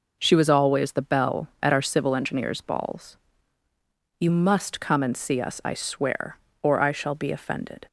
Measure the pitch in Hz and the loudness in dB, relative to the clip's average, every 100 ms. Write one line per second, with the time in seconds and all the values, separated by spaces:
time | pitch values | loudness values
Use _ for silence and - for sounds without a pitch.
0 | _ _ - 165 156 143 139 139 139 - | _ _ 4 6 6 6 4 2 0 -4
1 | 135 139 131 - 156 _ 143 139 - 156 | 0 0 0 -2 -8 _ 0 0 0 -2
2 | 135 131 120 135 - - - - - - | 0 -2 -4 -4 -4 -6 -6 -6 -6 -10
3 | - - _ _ _ _ _ _ _ _ | -16 -20 _ _ _ _ _ _ _ _
4 | _ _ 170 170 180 202 - - - 147 | _ _ 2 4 4 2 0 -10 0 0
5 | 131 120 - 131 - - - - - - | 0 -4 -2 -2 -2 -6 -8 -6 -8 -4
6 | 135 - - - _ _ 147 131 143 151 | -2 -2 -8 -12 _ _ 0 2 0 -2
7 | 151 147 143 151 - - - - - | -6 -4 -6 -6 -6 -6 -8 -14 -18